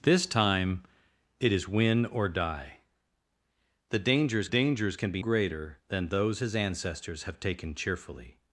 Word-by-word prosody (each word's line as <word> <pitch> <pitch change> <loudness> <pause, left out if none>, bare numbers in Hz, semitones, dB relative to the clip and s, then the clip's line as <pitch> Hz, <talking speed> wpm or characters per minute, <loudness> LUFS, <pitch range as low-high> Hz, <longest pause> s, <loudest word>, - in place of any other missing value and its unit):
This 175 +4 +6
time 95 - +2 0.6
it 120 -5 +4
is 95 -1 0
win 115 +3 +3
or 110 -4 -1
die.' 80 -5 -4 1.1
'The 110 - +1
dangers 125 -3 +2
dangers 120 -6 +2
can 100 -2 -2
be 95 0 -3
greater 80 -9 -1
than 95 -3 -2
those 105 +2 0
his 115 -3 -2
ancestors 100 -4 -3
have - - -10
taken 80 -1 -5
cheerfully.' 60 -2 -6
100 Hz, 140 wpm, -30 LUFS, 90-115 Hz, 1.1 s, This